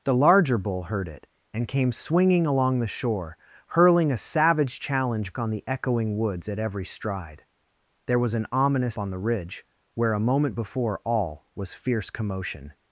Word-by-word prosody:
The 135 - +2
larger 150 -1 +6
bull 95 -2 -4
heard 95 0 -4
it 75 -3 -14 0.3
and 115 +2 -3
came 130 0 +1
swinging 175 +6 +3
along 130 -2 +2
the 120 - -1
shore, 100 -8 -4 0.3
hurling 170 -3 +5
a 130 - -1
savage 155 +1 +3
challenge 120 -8 -2
on 115 -2 -2
the 105 - -5
echoing 120 -5 -1
woods 105 -3 -3
at 105 - -5
every 100 -3 -4
stride. 95 -9 -6 0.6
There 125 0 +3
was 120 -2 +1
an 110 -1 -2
ominous 130 -3 +1
on 100 -2 -4
the 95 - -6
ridge 100 -4 -4 0.3
where 115 -1 +1
a 105 - -1
moment 135 +5 +1
before 115 -1 -3
all 95 -11 -2
was 100 -3 -4
fierce 120 -5 -3
commotion. 95 -9 -6
115 Hz, 170 wpm, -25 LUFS, 100-130 Hz, 0.6 s, larger